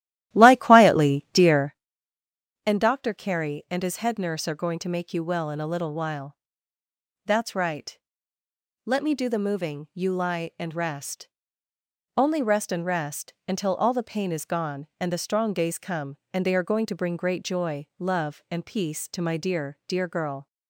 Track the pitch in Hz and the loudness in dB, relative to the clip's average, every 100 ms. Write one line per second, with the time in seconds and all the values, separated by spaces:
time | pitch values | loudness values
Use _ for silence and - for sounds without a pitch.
0 | _ _ _ 196 233 254 - 226 196 156 | _ _ _ 8 8 8 10 10 10 8
1 | 147 139 _ 185 175 147 139 _ _ _ | 4 2 _ 6 6 6 0 _ _ _
2 | _ _ _ _ _ _ - 208 220 269 | _ _ _ _ _ _ -2 2 2 0
3 | 240 196 208 170 151 147 - 180 180 - | -4 -6 -4 -2 -4 -6 -6 -4 -4 -4
4 | 233 220 180 160 - 151 175 165 180 175 | -4 -2 -4 -4 -6 -4 -4 -4 -4 -6
5 | 175 170 165 175 151 147 156 170 165 151 | -6 -6 -4 -4 -4 -6 -6 -4 -6 -6
6 | 160 147 139 _ _ _ _ _ _ _ | -6 -6 -12 _ _ _ _ _ _ _
7 | _ _ - 214 233 196 175 147 - - | _ _ -2 -2 -2 -4 -4 -4 -12 -20
8 | _ _ _ _ _ _ _ _ - 269 | _ _ _ _ _ _ _ _ -4 -2
9 | 294 277 247 220 202 202 170 143 151 175 | 0 -2 -2 -2 -2 -2 -4 -8 -12 -4
10 | 185 185 180 170 165 - 170 160 165 143 | -4 -2 -2 -4 -8 -8 -8 -4 -6 -6
11 | - - - _ _ _ _ _ _ _ | -12 -14 -16 _ _ _ _ _ _ _
12 | _ - 285 311 220 208 - 175 170 175 | _ 0 0 0 0 0 0 -4 -2 -4
13 | 147 - - _ - 185 202 180 220 254 | -4 -10 -14 _ -8 -4 -2 0 0 0
14 | 226 214 190 160 - 170 160 143 151 _ | -4 -6 -4 -4 -4 -4 -4 -8 -14 _
15 | 180 170 - 214 226 175 165 - - 165 | -4 -4 -2 -2 0 -2 -2 -4 -8 -6
16 | 139 139 _ 190 185 185 175 214 220 175 | -8 -12 _ -2 0 0 0 -2 -2 -4
17 | 175 170 180 180 - 180 170 147 151 _ | -4 -2 -4 -4 -4 -4 -4 -6 -10 _
18 | 180 180 151 - _ 170 - 226 160 151 | -4 -2 -4 -8 _ -10 -6 -4 -4 -6
19 | - - 170 165 185 175 143 147 - 180 | -10 -6 -4 -2 -2 -4 -6 -12 -6 -4
20 | 180 175 151 139 - _ | -4 -4 -6 -8 -12 _